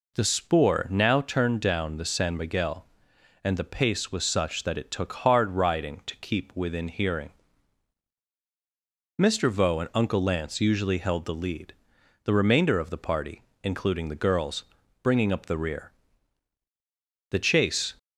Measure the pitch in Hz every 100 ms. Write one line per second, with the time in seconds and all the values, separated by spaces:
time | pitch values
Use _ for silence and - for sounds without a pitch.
0 | _ - 110 - _ 170 120 82 90 95
1 | 110 135 139 139 120 113 101 85 80 78
2 | 82 - 90 85 82 95 82 78 _ _
3 | _ _ _ _ 98 92 87 - 127 101
4 | - 92 - - 82 - - 78 - -
5 | 87 - 131 123 107 92 90 80 73 71
6 | - - - 104 - 90 87 85 82 -
7 | 98 82 73 _ _ _ _ _ _ _
8 | _ _ _ _ _ _ _ _ _ _
9 | _ - 202 220 135 101 92 82 85 113
10 | 117 101 92 87 76 - 107 104 98 92
11 | 95 85 80 82 90 78 - - _ _
12 | _ _ - 104 101 127 175 95 80 87
13 | - 80 73 - _ _ 98 92 101 85
14 | 80 76 98 90 73 - - _ _ _
15 | 127 127 104 92 - 82 80 73 - _
16 | _ _ _ _ _ _ _ _ _ _
17 | _ _ _ 95 - 165 95 - - -
18 | _